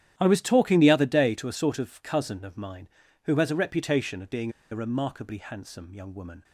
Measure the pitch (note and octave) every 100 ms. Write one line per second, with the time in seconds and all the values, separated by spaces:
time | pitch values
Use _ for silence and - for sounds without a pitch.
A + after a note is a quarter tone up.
0 | _ _ F#3+ G3 - B3 A#3+ F3+ D3+ D3+
1 | C#3 D3+ B2+ A2 B2+ - D#3 C3+ B2 -
2 | - D#3 - F#2+ F#2+ G2 G2+ F#2 F2+ _
3 | _ _ - D3 D#3 D3+ F3 E3+ D3 C#3+
4 | - F#2 F#2+ B2 A2+ - _ A2 A2+ B2
5 | C#3 - G#2+ G#2+ - G#2+ F#2 - F2 G2+
6 | F#2+ F#2+ F2 E2+ _